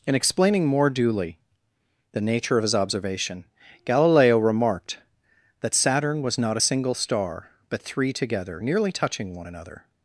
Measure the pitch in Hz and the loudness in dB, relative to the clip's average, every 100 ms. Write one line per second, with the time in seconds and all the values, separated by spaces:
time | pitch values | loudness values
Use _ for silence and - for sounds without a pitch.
0 | - 135 - - 190 202 156 139 143 131 | 0 0 0 2 2 4 2 2 2 2
1 | 120 107 85 - _ _ _ _ _ _ | 0 0 -4 -10 _ _ _ _ _ _
2 | _ 110 107 117 - 120 107 107 98 104 | _ -4 -2 -2 0 0 2 0 0 -2
3 | 98 95 - 90 - _ - - - 123 | -4 -6 -8 -10 -16 _ -20 -12 -2 2
4 | 165 160 123 117 110 110 117 98 - - | 6 8 8 6 4 4 2 0 -6 -14
5 | _ _ _ _ _ _ 110 - 139 135 | _ _ _ _ _ _ -4 0 2 0
6 | 147 151 131 120 113 110 - 135 127 123 | -2 -2 -4 -2 -2 0 0 0 -2 -4
7 | - 113 92 82 - _ _ 123 - - | -2 -2 -2 -8 -14 _ _ -8 -6 -4
8 | 131 131 120 107 90 82 113 196 202 - | -4 -2 -4 -4 -6 -6 -4 -2 -2 -2
9 | 143 - 98 87 87 87 82 - _ _ | -4 -4 -10 -10 -12 -14 -16 -18 _ _